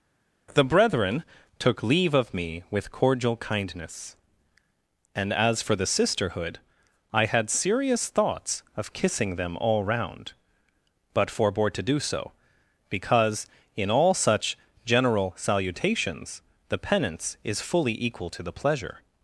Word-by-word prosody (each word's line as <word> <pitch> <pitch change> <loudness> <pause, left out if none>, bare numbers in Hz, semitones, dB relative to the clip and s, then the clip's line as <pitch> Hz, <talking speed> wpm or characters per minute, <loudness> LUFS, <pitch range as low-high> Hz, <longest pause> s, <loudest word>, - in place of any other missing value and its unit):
The 145 - +8
brethren 175 - +4 0.4
took 125 -3 +1
leave 155 +7 +3
of 130 -7 +3
me 85 -1 -5
with 100 -1 -3
cordial 125 -3 +2
kindness; 95 -7 -6 1.0
and 100 +1 -2
as 115 +1 +3
for 110 - +1
the 95 -1 -2
sisterhood, 90 - 0 0.6
I 110 0 +5
had 110 0 +1
serious 245 +4 +2
thoughts 210 0 0
of - - -7
kissing 115 - -1
them 85 -1 -5
all 110 -2 +1
round, 110 -3 -4 0.8
but - - +2
forbore 105 0 +1
to - - -5
do 140 +3 +1
so, - - -4 0.6
because, 110 -3 +2 0.3
in 100 +2 -1
all 175 +9 +5
such 110 -3 +2 0.3
general 115 -6 +3
salutations, 105 - -2 0.3
the - - -2
penance - - -1
is - - -3
fully 165 -11 0
equal 90 -8 -4
to - - -10
the 85 -1 -10
pleasure. 145 -1 -2
110 Hz, 130 wpm, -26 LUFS, 100-140 Hz, 1.0 s, The